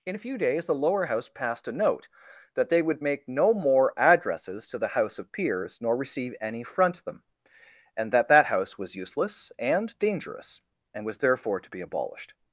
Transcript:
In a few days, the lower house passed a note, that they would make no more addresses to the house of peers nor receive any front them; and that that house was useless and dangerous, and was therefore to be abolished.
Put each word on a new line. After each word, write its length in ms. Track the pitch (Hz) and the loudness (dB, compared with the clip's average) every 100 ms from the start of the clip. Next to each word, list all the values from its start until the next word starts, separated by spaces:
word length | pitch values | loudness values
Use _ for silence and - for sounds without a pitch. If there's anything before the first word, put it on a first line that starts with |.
In 100 | - | -8
a 40 | 196 | -10
few 200 | 240 262 | -8 -2
days, 280 | 139 147 | 0 0
the 100 | 165 | -2
lower 320 | 143 151 196 | 0 2 2
house 240 | 165 131 - | 0 -2 -4
passed 380 | - 123 117 - | -6 -4 -4 -6
a 60 | |
note, 340 | 131 202 85 - _ - - _ | 0 0 0 -8 _ -20 -20 _
that 140 | - 127 | -2 2
they 140 | 170 | 4
would 200 | 160 156 | 2 0
make 280 | 147 143 - | -2 -4 -4
no 260 | 131 190 | 2 2
more 400 | 220 147 131 131 - | 4 4 6 4 4
addresses 720 | 143 170 104 85 - 98 - | 6 6 4 -4 -6 -12 -8
to 100 | 113 | -4
the 100 | 104 | -2
house 300 | 127 107 - | 0 -2 -4
of 140 | 95 | -10
peers 480 | - 165 92 90 - | -4 -2 -2 -6 -6
nor 160 | 117 120 | -2 -2
receive 380 | 135 - 123 - | -2 -6 -6 -6
any 240 | 110 117 | -8 -8
front 400 | 120 - 185 175 | -8 2 0 0
them; 180 | - - _ _ _ _ - _ _ - | -12 -12 _ _ _ _ -20 _ _ -6
and 140 | 113 | 0
that 160 | 120 117 | 2 8
that 180 | 147 139 | 6 6
house 320 | 101 95 - | -2 -2 -8
was 180 | 92 95 | -10 -8
useless 560 | 92 - 202 - - - | -8 -4 -4 -4 -10 -6
and 400 | 120 170 220 - | -2 -2 -2 -2
dangerous, 640 | 208 190 - - - - _ _ _ | -2 -2 -8 -12 -14 -18 _ _ _
and 120 | 107 107 | -8 -8
was 120 | 104 | 0
therefore 420 | 131 127 113 95 | 2 2 0 -4
to 100 | - | -6
be 100 | 92 | -12
abolished. 540 | 85 80 60 - - _ _ | -6 -6 -6 -10 -20 _ _